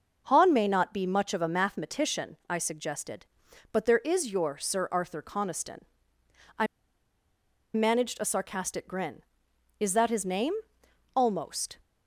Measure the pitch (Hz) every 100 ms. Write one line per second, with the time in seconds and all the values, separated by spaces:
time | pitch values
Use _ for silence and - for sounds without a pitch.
0 | _ _ - 277 370 269 208 190 - 202
1 | 185 196 202 185 165 175 190 - 156 -
2 | 302 - 135 - - 170 - 156 160 147
3 | - 110 - _ _ - _ 220 226 233
4 | 294 370 269 190 156 143 - 190 185 180
5 | 175 156 - 202 202 160 - - _ _
6 | _ _ _ _ - - 220 _ _ _
7 | _ _ _ _ _ _ _ 220 220 233
8 | 240 - 208 196 - 190 185 180 - 185
9 | 165 107 _ _ _ _ _ _ 208 202
10 | 226 226 185 185 269 427 - _ _ _
11 | _ 262 240 180 139 - - - _ _